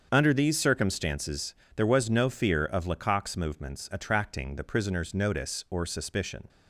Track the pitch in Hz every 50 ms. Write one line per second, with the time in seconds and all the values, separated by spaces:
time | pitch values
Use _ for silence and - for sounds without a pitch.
0 | _ _ - 135 147 151 139 131 143 151 151 - - 147 156 - 107 95 - -
1 | - 80 73 71 - - 73 73 - - - _ _ _ - - 110 107 127 135
2 | 120 110 113 117 123 131 - - 123 104 82 76 76 - - 92 82 90 82 -
3 | - 110 101 101 - - - 90 85 76 71 _ 71 67 69 - - - - 92
4 | - - 110 104 101 - - - 65 67 71 - - - - 117 98 101 92 87
5 | 82 - - 95 101 104 95 71 65 - - - - _ 92 87 85 - - 82
6 | - - - 101 92 - - - - - _ _ _